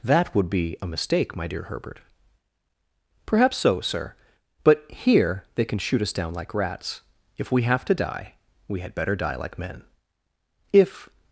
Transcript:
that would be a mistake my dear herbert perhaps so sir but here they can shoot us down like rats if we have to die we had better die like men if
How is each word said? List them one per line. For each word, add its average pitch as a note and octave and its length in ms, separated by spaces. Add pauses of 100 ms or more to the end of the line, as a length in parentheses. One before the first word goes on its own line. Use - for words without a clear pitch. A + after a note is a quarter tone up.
that C#3+ 300
would F#2+ 160
be E2+ 320
a F#2+ 60
mistake B2 480
my E2 140
dear D#2+ 140
herbert - 360 (1300)
perhaps B3 320
so F#2+ 240
sir - 340 (480)
but D3+ 260
here F#2+ 560 (100)
they A#2 100
can G#2 140
shoot A#2 220
us G#2 120
down E2+ 200
like E2+ 220
rats - 460 (360)
if - 140
we B2+ 120
have B2 200
to - 180
die - 340 (340)
we G2 100
had F2 160
better F#2 220
die D#2 180
like - 240
men F2+ 240 (880)
if - 380 (220)